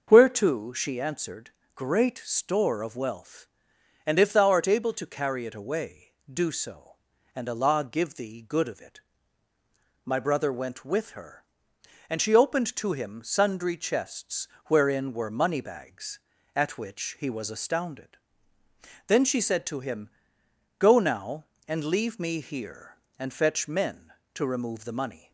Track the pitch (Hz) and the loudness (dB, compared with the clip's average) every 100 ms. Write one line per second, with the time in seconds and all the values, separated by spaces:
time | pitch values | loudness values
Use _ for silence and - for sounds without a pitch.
0 | - 220 254 254 190 120 110 123 - 123 | 10 10 10 4 2 0 -6 -8 -6 -4
1 | 147 147 - 98 - _ _ - 131 180 | -6 -6 -10 -12 -16 _ _ -10 -2 2
2 | 254 240 - - - 190 185 107 110 117 | 2 -2 -8 -8 -2 0 0 -2 -6 -4
3 | 131 92 - - - _ _ _ _ _ | -6 -6 -14 -20 -20 _ _ _ _ _
4 | - 156 202 214 196 185 190 226 226 220 | -2 4 4 6 4 4 2 0 0 -6
5 | 160 - 139 131 113 107 104 160 113 - | -12 -6 -4 -4 -6 -10 -6 -6 -6 -12
6 | _ _ - 135 170 - - 82 - _ | _ _ -12 -2 -2 -2 -10 -12 -20 _
7 | _ _ _ - 120 117 135 151 135 143 | _ _ _ -8 -6 0 2 2 0 -2
8 | 170 - 113 113 110 151 156 101 - - | -4 -6 -12 -12 -4 -2 -2 -6 -18 -20
9 | _ _ _ _ _ _ _ _ _ _ | _ _ _ _ _ _ _ _ _ _
10 | - 131 123 147 143 123 127 123 131 202 | -4 -2 0 0 0 -2 -6 -8 -4 -4
11 | 214 - 80 - _ _ _ _ _ - | -4 -16 -16 -20 _ _ _ _ _ -20
12 | _ 165 - 220 277 277 233 - 208 143 | _ -4 6 6 6 2 -2 -4 -4 -4
13 | 104 110 - - 202 185 180 170 - 139 | -6 -10 -4 2 2 2 -4 -4 -4 -4
14 | 113 - - - - - - 156 139 135 | -6 -14 -12 -12 -12 -18 2 4 4 2
15 | 135 117 110 110 175 151 101 82 67 _ | -2 -4 -6 0 0 0 -6 -14 -16 _
16 | - - _ _ _ 139 147 - 101 - | -16 -16 _ _ _ -2 -2 -4 -12 -10
17 | - - 139 110 107 110 - 165 175 120 | -12 -6 -6 -6 -8 -10 -4 -4 -4 -12
18 | - _ _ _ _ _ _ _ - - | -20 _ _ _ _ _ _ _ -20 -20
19 | - 220 269 254 - 180 - 143 131 110 | 2 4 4 0 0 -2 -2 -8 -6 -8
20 | 104 _ _ _ _ _ _ _ 196 240 | -8 _ _ _ _ _ _ _ 6 6
21 | 175 110 98 151 - _ - 160 151 190 | 4 -2 -6 -10 -12 _ -6 -4 0 0
22 | 226 220 170 165 - 143 98 67 - - | -2 -4 -6 -6 -6 -8 -8 -12 -20 -20
23 | _ _ 131 - 156 156 - 165 160 82 | _ _ -10 0 0 0 -4 -4 -4 -6
24 | - - _ - 139 123 120 113 117 117 | -20 -20 _ -6 -4 -2 -4 -8 -8 -6
25 | 131 82 _ | -8 -10 _